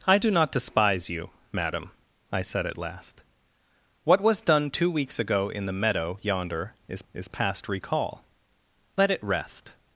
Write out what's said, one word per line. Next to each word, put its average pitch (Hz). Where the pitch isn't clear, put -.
"I 190
do 208
not 165
despise 101
you, 85
madam," 82
I 95
said 92
at 85
last. 85
"What 175
was 208
done 147
two 175
weeks 151
ago 101
in 101
the 95
meadow 95
yonder 92
is -
is -
past -
recall. 110
Let 196
it -
rest. -